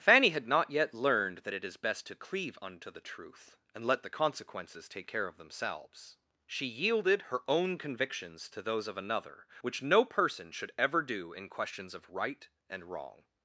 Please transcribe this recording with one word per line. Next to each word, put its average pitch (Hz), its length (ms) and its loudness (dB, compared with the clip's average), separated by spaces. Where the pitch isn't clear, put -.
Fanny 247 280 10
had 147 180 0
not 147 240 4
yet 147 240 2
learned 110 480 4
that 101 100 -2
it 95 100 -4
is 95 140 -8
best - 300 -2
to 98 80 -10
cleave 180 480 -6
unto 92 280 -12
the 85 120 -14
truth, - 560 -16
and 113 100 -10
let 123 180 2
the - 140 -12
consequences 98 720 -4
take 95 180 -10
care 104 220 -2
of 85 80 -10
themselves. 82 800 -10
She - 180 -6
yielded 190 640 2
her 123 180 -2
own 175 300 2
convictions 117 760 -4
to 101 100 -8
those 107 260 -2
of 95 80 -8
another, 98 500 -6
which 123 200 -4
no 180 220 6
person 117 480 0
should - 260 -8
ever 139 240 4
do 101 300 -4
in 92 160 -10
questions 98 460 -6
of 85 160 -16
right 104 360 -4
and 95 160 -10
wrong. 73 400 -10